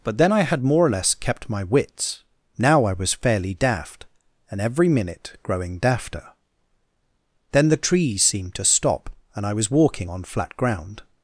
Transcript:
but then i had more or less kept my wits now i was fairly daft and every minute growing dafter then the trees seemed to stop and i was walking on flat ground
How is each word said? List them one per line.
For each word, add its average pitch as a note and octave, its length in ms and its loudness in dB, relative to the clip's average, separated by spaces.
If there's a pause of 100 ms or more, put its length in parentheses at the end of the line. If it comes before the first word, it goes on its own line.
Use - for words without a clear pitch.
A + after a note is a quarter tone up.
but G#2+ 140 -4
then E3+ 140 6
i G#3+ 100 4
had C#3+ 220 0
more D3+ 220 4
or D3+ 40 2
less F#2+ 240 0
kept - 360 -4
my G2+ 140 -4
wits - 600 -2 (340)
now C3 280 4
i F#2+ 80 0
was F#2 200 -4
fairly F#2+ 400 -2
daft G#2+ 520 -4 (440)
and G2+ 120 -8
every C3 280 2
minute G#2+ 560 -2
growing F2+ 360 -6
dafter - 520 -2 (1200)
then D3+ 180 4
the D3+ 80 4
trees D3+ 460 0
seemed F#2+ 320 -2
to G2+ 100 -8
stop - 440 0 (280)
and G2+ 80 -6
i G#2 80 -4
was G#2+ 160 -2
walking C3 400 2
on F2+ 160 -10
flat - 320 -6
ground G#2 480 -4 (200)